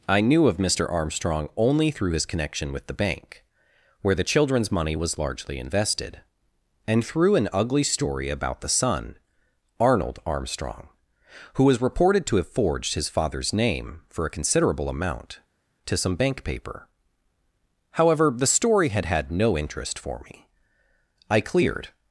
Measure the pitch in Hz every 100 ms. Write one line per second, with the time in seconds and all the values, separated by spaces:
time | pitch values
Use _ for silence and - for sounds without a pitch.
0 | - 101 110 160 143 87 92 - 85 85
1 | 80 - 90 78 76 - 117 147 156 -
2 | 92 80 - 85 76 - 73 69 - 69
3 | 101 - _ - _ _ _ _ _ _
4 | 98 92 - 147 143 131 107 90 78 78
5 | 82 - 73 - - 69 64 98 104 -
6 | - - _ _ _ _ _ _ - 113
7 | 110 160 180 196 101 95 117 143 139 -
8 | 76 67 67 69 65 60 - - 127 78
9 | 57 - _ _ _ _ _ _ 120 117
10 | 62 - - 73 65 - 65 - - _
11 | _ _ _ - - - 135 120 123 -
12 | 175 202 - 101 82 - 98 65 - -
13 | - - 78 69 65 101 117 69 58 82
14 | _ - 78 - 76 160 151 73 69 67
15 | 87 60 - - _ _ _ _ - 95
16 | 101 90 135 127 - 65 - - - _
17 | _ _ _ _ _ _ _ _ _ -
18 | 165 156 156 120 135 - 233 214 156 101
19 | 80 80 69 85 113 80 76 - 62 -
20 | - 58 - - _ _ _ _ _ _
21 | _ _ _ 110 - 180 113 52 - _
22 | _